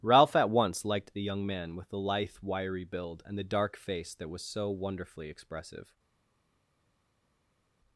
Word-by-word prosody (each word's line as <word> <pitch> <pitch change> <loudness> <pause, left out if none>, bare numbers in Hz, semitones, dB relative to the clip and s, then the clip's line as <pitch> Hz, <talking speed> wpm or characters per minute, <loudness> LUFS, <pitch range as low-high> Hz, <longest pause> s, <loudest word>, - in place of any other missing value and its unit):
Ralph 135 +6 +10
at - - +7
once 110 -6 +3
liked 105 -1 -2
the 100 - -5
young 100 0 -2
man 90 -4 -4
with 90 +1 -12
the 100 - -5
lithe, 100 +1 -1
wiry 95 -1 -3
build 85 -1 -7
and 100 0 -8
the 100 - -3
dark 100 +2 0
face 85 0 -6
that 80 - -10
was 90 0 -9
so 100 +3 -3
wonderfully 95 -5 -6
expressive. 75 - -12
100 Hz, 160 wpm, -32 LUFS, 90-100 Hz, -, Ralph